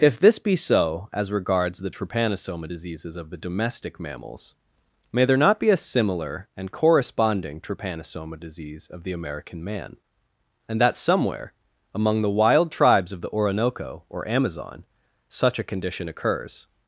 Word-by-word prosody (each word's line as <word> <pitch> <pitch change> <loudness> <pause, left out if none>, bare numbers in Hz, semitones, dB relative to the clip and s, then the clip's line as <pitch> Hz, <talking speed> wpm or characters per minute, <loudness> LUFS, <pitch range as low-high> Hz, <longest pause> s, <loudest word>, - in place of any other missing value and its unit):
If 145 -6 +7
this 215 +4 +7
be 200 -3 +2
so 95 - +1
as 105 -1 -3
regards 90 -3 0
the 95 0 -6
trypanosoma 95 -9 -3
diseases 85 -1 -10
of 80 -2 -10
the 90 - -11
domestic 100 +9 -4
mammals, - - -11 0.6
may 125 +2 +4
there 130 0 +4
not 200 +9 +6
be 220 - +4
a 200 - +6
similar 95 - -2
and 95 0 -8
corresponding 110 - +2
trypanosoma 80 -5 -8
disease 80 -1 -12
of 85 -2 -14
the 95 - -4
American 85 0 -8
man, 100 -3 -8 0.7
and - - -2
that - - +4
somewhere - - 0 0.4
among 110 0 +2
the 105 - +1
wild 110 +11 +5
tribes 95 - +5
of 95 -3 -10
the - - -6
Orinoco 105 +3 -1
or - - -7
Amazon - - -2 0.5
such - - +1
a - - -2
condition 90 -2 -6
occurs 80 - -4
95 Hz, 155 wpm, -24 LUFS, 85-110 Hz, 0.7 s, If